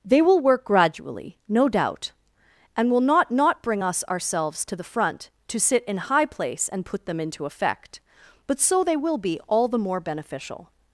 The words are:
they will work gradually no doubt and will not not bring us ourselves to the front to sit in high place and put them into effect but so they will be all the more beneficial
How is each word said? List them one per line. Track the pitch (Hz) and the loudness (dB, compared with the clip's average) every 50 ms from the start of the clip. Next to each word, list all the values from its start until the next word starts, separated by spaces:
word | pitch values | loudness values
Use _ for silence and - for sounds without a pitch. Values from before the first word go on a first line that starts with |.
| _ | _
they | 190 247 294 | 4 4 6
will | 320 349 381 349 | 6 6 4 6
work | 262 269 262 247 _ | 6 4 4 2 _
gradually | - 202 190 175 165 160 - - 143 120 92 - - - _ _ | 2 4 4 4 4 2 -4 -12 -10 -10 -10 -12 -14 -18 _ _
no | - 208 226 269 277 | -2 2 2 2 4
doubt | 208 196 147 101 - - - - _ _ _ _ _ _ _ _ _ _ _ _ _ | 2 2 0 0 -2 -6 -12 -14 _ _ _ _ _ _ _ _ _ _ _ _ _
and | - 233 247 | 0 2 2
will | 240 247 | 2 2
not | 254 269 302 349 - - | 4 4 4 2 2 2
not | 240 254 285 330 - - | 0 2 2 2 0 0
bring | - 240 220 202 | -4 -4 -2 -2
us | 190 180 175 - - | -2 -2 -4 -4 -4
ourselves | - 185 175 - - - 170 160 151 147 - - | -4 -6 -4 -4 -4 -2 -2 -2 -4 -4 -8 -10
to | - 196 | -10 -10
the | 165 175 | -12 -12
front | - - 240 208 165 - - - - _ _ _ - | -6 -2 -2 -2 -2 -2 -6 -16 -20 _ _ _ -10
to | - 226 | -4 -2
sit | - - 262 233 240 | 0 2 0 0 0
in | 208 202 | -2 -6
high | 185 - - 262 294 302 | -6 -4 0 0 0 0
place | - - - 175 127 127 - - - | 0 -4 -6 -6 -6 -4 -6 -6 -6
and | 190 190 175 | -6 -8 -6
put | - - 190 _ | -6 -8 -8 _
them | - 170 165 | -6 -6 -4
into | 160 160 156 - 151 | -4 -6 -6 -8 -10
effect | 147 - - 196 160 95 _ - - - - _ _ _ _ - - _ _ _ | -10 -6 -4 -2 -2 -2 _ -12 -20 -20 -20 _ _ _ _ -20 -20 _ _ _
but | - 277 - | -4 -2 0
so | - - 370 370 370 | 0 2 2 2 2
they | 339 320 | 2 0
will | 294 277 330 311 | 0 0 -2 -4
be | 233 185 185 165 - - | -2 -2 -4 -4 -4 -4
all | - 214 226 247 | 0 0 2 2
the | 240 247 233 | 2 0 -2
more | 208 185 185 185 | -2 -2 -4 -4
beneficial | 175 170 151 151 151 - 147 135 - - - - 175 _ _ _ _ _ | -4 -6 -8 -8 -8 -10 -12 -12 -10 -12 -14 -14 -16 _ _ _ _ _